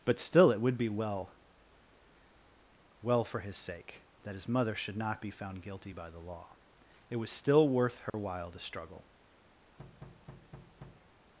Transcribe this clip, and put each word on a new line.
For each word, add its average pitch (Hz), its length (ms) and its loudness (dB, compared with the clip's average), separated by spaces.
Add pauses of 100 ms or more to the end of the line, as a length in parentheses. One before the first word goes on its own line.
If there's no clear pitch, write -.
But 120 140 4
still 165 320 8
it 107 100 0
would 127 160 2
be 113 120 0
well 104 420 -4 (1700)
well 120 200 4
for - 160 -6
his 95 180 -8
sake, - 460 -12 (200)
that 101 120 -10
his 95 120 -10
mother 117 280 2
should 104 220 -6
not 107 220 -2
be 104 120 -6
found 95 320 -10
guilty 98 280 -10
by 87 200 -12
the 82 100 -14
law. 85 280 -12 (600)
It 123 60 -4
was 113 160 -4
still 151 340 6
worth 123 340 2
her - 180 -6
while 90 340 -4
to 87 80 -16
struggle. 80 460 -12 (2250)